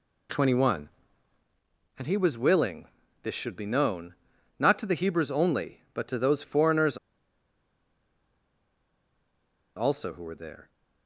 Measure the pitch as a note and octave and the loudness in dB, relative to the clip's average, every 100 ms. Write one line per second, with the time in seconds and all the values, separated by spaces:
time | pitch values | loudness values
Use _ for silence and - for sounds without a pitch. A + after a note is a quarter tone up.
0 | _ _ _ - C3+ B2 C3 E2 D2 _ | _ _ _ 0 2 4 2 0 -8 _
1 | _ _ _ _ _ _ _ _ _ - | _ _ _ _ _ _ _ _ _ -12
2 | C3 G3+ F3+ A#2+ C3 F#3 A2 D#2 - _ | -4 0 0 2 4 4 2 -4 -18 _
3 | _ _ A2+ - B2 G2 G#2 B2 C3+ F2+ | _ _ -8 -6 -8 -6 -2 0 0 -2
4 | F2 - _ _ _ _ D3+ G#3 G3+ E3+ | -10 -18 _ _ _ _ 2 2 -2 -2
5 | F#3+ E3+ C#3+ C#3 F3+ A#2+ D#2+ - _ - | 0 0 0 2 2 0 -4 -12 _ -8
6 | A#2 B2 C3 D3 - C#3+ D#3+ D#3 D#3 - | -6 0 0 0 0 2 2 4 0 -2
7 | _ _ _ _ _ _ _ _ _ _ | _ _ _ _ _ _ _ _ _ _
8 | _ _ _ _ _ _ _ _ _ _ | _ _ _ _ _ _ _ _ _ _
9 | _ _ _ _ _ _ _ - A#2+ C#3+ | _ _ _ _ _ _ _ -2 -2 -2
10 | F#2+ C#2+ E2+ D#2+ E2 D2+ - _ _ _ | -8 -10 -12 -12 -14 -16 -20 _ _ _